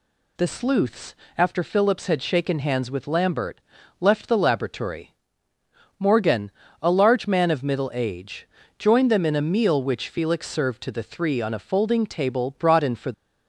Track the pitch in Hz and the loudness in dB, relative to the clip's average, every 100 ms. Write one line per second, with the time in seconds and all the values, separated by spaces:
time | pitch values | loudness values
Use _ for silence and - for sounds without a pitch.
0 | _ _ _ - 175 - 247 262 123 - | _ _ _ -4 -4 -2 0 2 0 -4
1 | - - - - 180 - 160 208 202 190 | -20 -20 -14 0 0 0 -2 2 2 0
2 | - 151 - 175 170 156 143 131 123 135 | -2 -2 0 0 0 -2 0 -2 -2 -6
3 | 147 165 185 127 92 - _ - - _ | -2 0 0 -2 -6 -8 _ -20 -20 _
4 | 185 214 - 226 151 117 110 - 107 80 | 0 0 0 2 2 0 -4 -6 -6 -8
5 | - _ _ _ _ _ _ _ _ _ | -14 _ _ _ _ _ _ _ _ _
6 | 196 226 180 117 101 _ - _ 170 185 | 2 2 2 0 -4 _ -20 _ 0 4
7 | 208 247 - 185 175 147 139 135 135 123 | 4 4 0 0 2 0 -2 -2 -4 -4
8 | 117 87 98 - - _ _ _ 208 240 | -4 -6 -12 -18 -20 _ _ _ 2 4
9 | 262 214 165 151 151 202 214 147 131 123 | 4 2 2 0 0 0 2 2 0 -4
10 | - - 160 165 - - 131 113 - 117 | -4 -4 -2 -2 -4 -2 -2 -4 -8 -8
11 | 110 - 165 127 110 110 - 190 208 233 | -10 -4 -2 -2 -2 -4 -2 -2 2 0
12 | 220 - 131 127 127 - 165 160 143 120 | -2 -2 -2 -2 -4 0 4 4 2 -2
13 | 139 110 _ _ | -6 -10 _ _